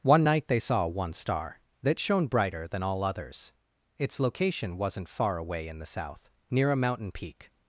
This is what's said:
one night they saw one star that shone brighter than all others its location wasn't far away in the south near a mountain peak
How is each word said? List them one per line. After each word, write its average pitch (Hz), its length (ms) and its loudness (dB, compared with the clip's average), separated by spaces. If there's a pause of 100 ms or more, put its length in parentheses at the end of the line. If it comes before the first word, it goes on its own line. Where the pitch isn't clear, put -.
one 151 220 8
night 151 240 4
they 120 140 2
saw 104 280 2
one 87 280 -4
star 80 460 -4 (220)
that 143 160 2
shone 190 280 2
brighter 90 420 0
than 92 140 -4
all 95 200 0
others - 500 -4 (440)
its 139 240 -4
location 127 560 0
wasn't 95 320 -2
far 98 300 0
away 82 300 -4
in 80 100 -10
the 78 80 -10
south 76 420 -8 (220)
near 135 200 2
a 139 60 2
mountain 123 360 -2
peak - 380 -12 (200)